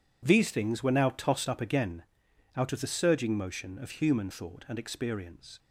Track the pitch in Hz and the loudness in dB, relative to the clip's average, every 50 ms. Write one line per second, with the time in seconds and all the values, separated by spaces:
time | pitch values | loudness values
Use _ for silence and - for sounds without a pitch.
0 | _ _ _ _ - 123 190 226 214 - - 120 104 107 117 107 - 135 131 139 | _ _ _ _ 6 6 6 6 6 2 0 -2 0 0 -2 0 0 2 4 4
1 | 135 131 - - - 147 135 - - - 123 - 117 104 - 139 120 92 85 85 | 4 2 2 0 0 0 0 2 0 -6 -4 -4 -4 -2 0 0 0 -2 -6 -10
2 | - _ _ _ _ _ _ _ _ _ _ 131 127 - - 127 - 120 - - | -14 _ _ _ _ _ _ _ _ _ _ -4 -2 -2 -2 -6 -4 -6 -4 2
3 | - 175 165 - 127 110 110 104 95 92 90 - - 95 92 98 - - - - | 4 4 4 4 2 0 0 0 -2 -6 -8 -10 -10 -12 -12 -12 -12 -12 -4 0
4 | 156 156 143 113 98 92 - - 92 85 - - - - 117 117 117 - - - | 2 2 4 2 0 -4 -8 -8 -10 -12 -12 -14 -10 -8 -8 -8 -8 -8 -6 -4
5 | 127 120 113 101 90 87 85 - - - - - _ _ | -4 -4 -4 -4 -6 -10 -14 -18 -20 -20 -20 -20 _ _